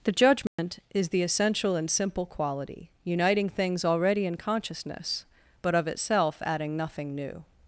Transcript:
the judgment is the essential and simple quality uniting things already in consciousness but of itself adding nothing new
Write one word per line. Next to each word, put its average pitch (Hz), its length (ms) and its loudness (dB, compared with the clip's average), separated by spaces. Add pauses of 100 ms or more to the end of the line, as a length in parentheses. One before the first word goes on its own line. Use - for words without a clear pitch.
the 220 80 2
judgment 233 680 2 (160)
is 190 140 0
the 180 120 0
essential 202 540 0
and 160 120 0
simple 185 380 -2
quality 143 640 -6 (140)
uniting 185 460 2
things 180 360 0
already 185 400 2
in 170 100 -2
consciousness - 920 -6 (360)
but 175 140 0
of 165 140 2
itself 160 480 2 (100)
adding 156 300 -2
nothing 147 380 -4
new 143 280 -8 (240)